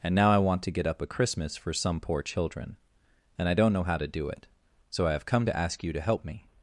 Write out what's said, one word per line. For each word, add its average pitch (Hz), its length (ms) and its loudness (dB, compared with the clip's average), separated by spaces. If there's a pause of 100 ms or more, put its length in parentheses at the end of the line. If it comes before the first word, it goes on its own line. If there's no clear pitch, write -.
And 87 120 0
now 104 160 6
I 104 60 6
want 92 260 2
to 95 80 -4
get 85 160 -2
up 80 140 -2
a 76 60 -4
Christmas - 480 -2
for - 180 -6
some 85 260 -2
poor 76 220 -2
children, - 560 -6 (600)
and 87 100 0
I 87 60 2
don't 107 200 4
know 92 100 0
how 85 140 0
to 73 100 -2
do 73 220 -4
it, - 180 -12 (420)
so 90 180 0
I 78 60 2
have 76 120 -4
come 120 200 2
to 117 140 0
ask 85 260 -2
you 82 100 -4
to 76 80 -4
help 110 240 -2
me. 104 240 -12 (140)